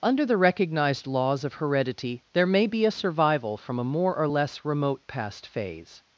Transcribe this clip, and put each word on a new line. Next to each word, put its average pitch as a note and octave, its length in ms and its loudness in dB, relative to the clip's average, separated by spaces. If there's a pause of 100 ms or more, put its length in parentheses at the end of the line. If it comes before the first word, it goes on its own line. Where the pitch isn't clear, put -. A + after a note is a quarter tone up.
Under C4 220 2
the A#3 120 2
recognized D#3+ 680 2
laws C3+ 380 0
of C#3+ 120 -6
heredity C3 680 -2 (100)
there F3+ 140 4
may G3 180 4
be A3 200 0
a A3 60 4
survival D3+ 640 0
from B2 220 -6
a B2 60 -2
more E3 320 0
or D#3 120 0
less D3 380 -2
remote C#3+ 460 -2
past G#2+ 360 -8
phase. E2+ 580 -10 (140)